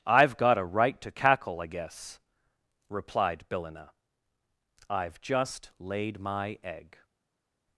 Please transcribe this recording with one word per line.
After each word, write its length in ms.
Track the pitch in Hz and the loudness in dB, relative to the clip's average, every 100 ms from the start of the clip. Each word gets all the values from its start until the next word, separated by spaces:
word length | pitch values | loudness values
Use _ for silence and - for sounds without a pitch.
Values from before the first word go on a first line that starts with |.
"I've 320 | - 123 143 117 | 6 6 6 6
got 200 | 120 110 | 2 4
a 80 | |
right 340 | 90 98 123 - | 0 2 2 0
to 100 | 107 | -14
cackle, 520 | - 135 135 - 85 | 2 4 4 0 -8
I 60 | 85 | -6
guess," 540 | 87 80 - - - _ _ _ _ _ _ _ | -8 -10 -12 -16 -18 _ _ _ _ _ _ _
replied 560 | 101 - 113 95 82 - | -8 -2 0 0 -2 -6
Billina. 420 | 95 82 78 76 _ _ _ _ _ _ _ _ _ _ | -6 -6 -14 -20 _ _ _ _ _ _ _ _ _ _
"I've 300 | 98 87 - | -4 -4 -8
just 520 | - 131 131 - - _ | -2 -2 -2 -8 -18 _
laid 440 | 92 101 107 101 | -6 -4 -4 -6
my 360 | 98 101 101 107 | -6 -6 -6 -8
egg." 360 | 92 80 78 - _ _ _ _ _ _ _ | -12 -14 -18 -20 _ _ _ _ _ _ _